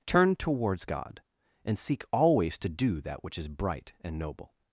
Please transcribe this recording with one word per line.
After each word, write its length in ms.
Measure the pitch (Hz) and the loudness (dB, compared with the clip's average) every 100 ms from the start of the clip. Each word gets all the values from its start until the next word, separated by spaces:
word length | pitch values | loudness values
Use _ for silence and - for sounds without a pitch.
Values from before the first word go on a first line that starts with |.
Turn 300 | - 185 185 | 4 4 6
towards 500 | 190 - 135 110 92 | 4 -2 0 0 0
God, 380 | - 69 - - _ _ _ _ | -2 -6 -8 -18 _ _ _ _
and 120 | - 107 | -4 -2
seek 260 | - 139 - | 0 -2 0
always 460 | 117 160 139 82 - | 4 6 6 2 -2
to 100 | 95 | -6
do 320 | 78 127 80 | 0 0 0
that 220 | 73 69 | -6 -8
which 140 | 95 - | -8 -8
is 100 | 76 | -8
bright 460 | 73 98 73 - _ | -4 -4 -4 -10 _
and 160 | 87 80 | -8 -6
noble. 360 | 78 71 - _ _ | -6 -8 -18 _ _